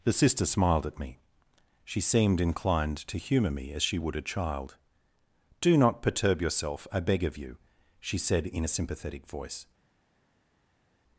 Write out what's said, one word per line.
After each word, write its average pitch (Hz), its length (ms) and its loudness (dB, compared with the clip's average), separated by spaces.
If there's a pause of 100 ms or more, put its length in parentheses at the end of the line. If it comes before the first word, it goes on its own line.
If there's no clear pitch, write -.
The 110 100 2
Sister 123 320 4
smiled 85 400 4
at 76 120 -6
me. - 220 -10 (680)
She - 160 -4
seemed 101 400 4
inclined 80 560 0 (100)
to - 100 -8
humour 110 340 0
me 69 200 -6
as 76 120 -4
she - 160 -2
would 78 180 -4
a 76 60 -4
child. 71 540 -6 (840)
"Do 175 160 6
not 123 260 4
perturb 98 380 2
yourself, 76 520 -4
I 98 80 0
beg 90 240 2
of 76 140 -4
you," 67 220 -12 (420)
she - 180 -6
said 85 280 0
in 85 180 -4
a 80 60 -2
sympathetic 78 580 -6
voice. - 420 -12 (1500)